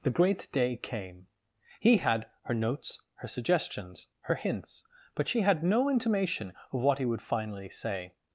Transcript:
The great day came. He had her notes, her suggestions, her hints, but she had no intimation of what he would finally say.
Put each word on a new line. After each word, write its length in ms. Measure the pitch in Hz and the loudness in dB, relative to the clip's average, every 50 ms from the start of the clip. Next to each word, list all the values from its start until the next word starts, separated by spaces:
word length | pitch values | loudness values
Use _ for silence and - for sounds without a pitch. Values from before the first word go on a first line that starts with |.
| - | 0
The 60 | - | 0
great 380 | 113 - 180 190 196 190 - _ | 2 4 4 4 2 -2 -4 _
day 260 | - 139 123 123 127 | 0 0 0 0 0
came. 500 | 120 - - - 107 95 92 90 90 92 _ _ _ _ _ _ _ _ _ - - | -4 -6 -8 -6 -6 -6 -8 -12 -16 -18 _ _ _ _ _ _ _ _ _ -20 2
He 180 | - 226 240 | 6 6 6
had 300 | 190 - 131 113 113 113 - _ _ _ | 6 4 2 0 0 -2 -8 _ _ _
her 100 | - 120 | -2 0
notes, 460 | 113 110 113 139 147 - - - - _ _ _ | 2 2 0 0 -2 -4 -8 -8 -8 _ _ _
her 120 | - - | -10 -8
suggestions, 800 | 113 - 131 117 - 175 156 - - - - 92 90 92 - - _ _ _ | -6 -6 -4 2 2 2 2 2 -4 -8 -8 -8 -8 -10 -10 -10 _ _ _
her 140 | - - 165 | -4 -4 -4
hints, 500 | - - 196 135 98 - - - - - _ _ - - _ _ | -2 0 -2 -4 -2 -6 -10 -12 -12 -14 _ _ -20 -20 _ _
but 120 | - 143 | -4 -4
she 140 | - - 240 | 0 0 2
had 240 | 190 202 180 151 160 | 4 4 2 4 2
no 260 | 175 202 240 269 277 | 2 4 4 2 2
intimation 600 | 277 240 - 226 214 196 196 175 - - 104 92 - - - _ - | 2 2 2 2 0 0 0 -2 -2 -6 -6 -10 -10 -16 -12 _ -4
of 80 | 127 | 2
what 160 | 120 143 135 | 2 2 2
he 80 | 135 135 | 2 0
would 160 | 120 117 110 | 0 0 -2
finally 480 | - - - 110 110 107 104 98 98 95 | -2 -2 -2 -2 -2 -4 -6 -8 -8 -8
say. 460 | - - - 113 101 92 90 87 _ _ _ _ | -8 -6 -4 -2 -2 -4 -6 -8 _ _ _ _